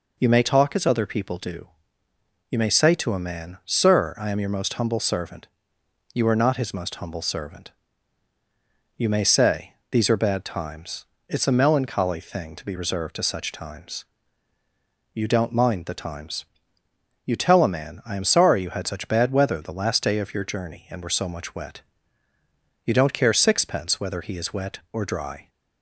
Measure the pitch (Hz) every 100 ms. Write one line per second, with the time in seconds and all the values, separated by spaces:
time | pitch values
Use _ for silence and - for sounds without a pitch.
0 | _ _ 120 120 117 139 143 190 151 110
1 | 104 - - 90 92 80 - _ _ _
2 | _ _ _ _ _ 117 110 - 156 175
3 | - 95 90 85 82 92 - - 185 170
4 | 80 - 104 101 101 101 98 - 117 113
5 | - 95 85 - - _ _ _ _ _
6 | _ 123 113 110 120 127 120 95 87 -
7 | 87 82 - 82 76 - - _ _ _
8 | _ _ _ _ _ _ _ _ _ _
9 | 113 104 98 - 117 78 - _ _ 123
10 | 107 107 107 95 - - 78 78 85 -
11 | _ _ _ 139 - 123 143 151 131 -
12 | 92 85 - 90 80 80 - 90 87 90
13 | 80 - 92 85 - - 78 76 87 -
14 | - _ _ _ _ _ _ _ _ _
15 | _ - 107 117 117 120 123 95 82 90
16 | - 73 78 - - _ _ _ _ _
17 | _ _ - 113 - 180 123 82 76 90
18 | 123 98 95 170 180 110 90 98 92 98
19 | - 113 127 135 101 82 78 87 104 -
20 | 113 107 101 101 98 101 87 - - 87
21 | 85 - 92 85 - 90 73 - _ _
22 | _ _ _ _ _ _ _ _ - 117
23 | 139 - 120 107 - 214 - - 87 -
24 | 95 90 - 90 85 101 95 - _ 113
25 | 101 87 71 69 _ _ _ _